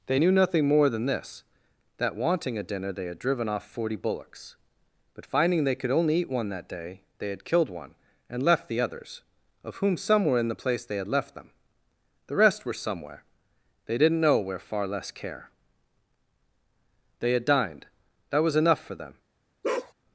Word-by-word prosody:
They 130 +1 +2
knew 165 +6 +5
nothing 185 -5 +4
more 145 0 +6
than 115 +1 -3
this, 135 - -4 0.5
that - - -1
wanting 160 -9 -1
a 105 - -3
dinner 95 +1 -5
they 95 -1 -6
had 90 -1 -8
driven 125 -4 -1
off 105 -1 -4
forty 110 0 -4
bullocks; - - -7 0.6
but - - -16
finding 165 -1 +3
they 135 -2 +2
could 130 -1 -4
only 160 +2 +3
eat 175 -5 -1
one 120 -5 -2
that 95 -3 -8
day 90 +3 -10 0.2
they 100 - -4
had 100 - -9
killed 170 -3 +3
one 80 -7 -11 0.3
and 125 +3 -4
left 170 -1 +4
the 115 0 -2
others, 125 - -4 0.4
of - - -9
whom 195 -3 +1
some 215 +2 +3
were 125 - +3
in 115 -1 0
the 115 - -2
place 125 0 -2
they 105 - -4
had 95 - -5
left - - -1
them; - - -16 0.8
the - - -6
rest - - +5
were - - -3
somewhere, 75 -3 -7 0.6
they 115 - -1
didn't 160 +3 +4
know 155 -2 +6
where 95 -2 -4
far 105 -2 -4
less 100 0 -5
care. - - -10 1.7
They 120 - +1
had 125 0 0
dined, 115 - +2 0.4
that 150 +2 +3
was 160 -2 +1
enough 160 +1 +4
for - - -10
them. - - -13
125 Hz, 190 wpm, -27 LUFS, 100-155 Hz, 1.7 s, more